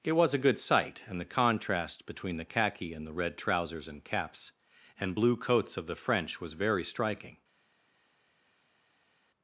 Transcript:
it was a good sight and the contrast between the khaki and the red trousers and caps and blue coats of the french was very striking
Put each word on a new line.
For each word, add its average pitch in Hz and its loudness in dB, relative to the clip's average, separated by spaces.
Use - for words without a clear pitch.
it 160 0
was 165 6
a 139 2
good 127 4
sight - 2
and 90 -6
the 85 -8
contrast 107 2
between 87 -6
the 80 -6
khaki 101 -2
and 78 -8
the 78 -10
red 87 -2
trousers 82 -2
and 73 -14
caps - -6
and 95 -2
blue 117 4
coats 117 0
of 82 -8
the 85 -6
french 101 -2
was 80 -8
very 95 0
striking 107 -4